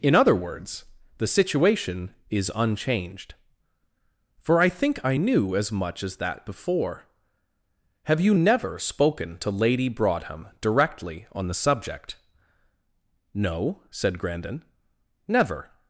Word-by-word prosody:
"In - - +5
other - - +8
words, - - -8 0.3
the - - 0
situation 155 - +2
is 100 -3 -1
unchanged, 105 -4 -2 1.0
for 165 +1 +3
I 180 +1 +7
think 280 +11 -2
I 130 +1 +2
knew 145 - +2
as 105 +2 -1
much 95 -2 -4
as 95 0 -6
that - - -6
before. - - -4 1.0
Have 155 +2 +2
you 210 +2 +5
never 205 +6 +3
spoken 90 - 0
to 90 +4 -3
Lady 115 +5 +2
Broadhem 115 - -3
directly 110 - 0
on 95 -2 -5
the 90 - -4
subject?" 115 +4 -1 1.2
"No," 95 -5 -3
said 90 - -2
Grandon 85 -2 -7 0.6
"never." - - +1
110 Hz, 120 wpm, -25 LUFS, 95-155 Hz, 1.2 s, other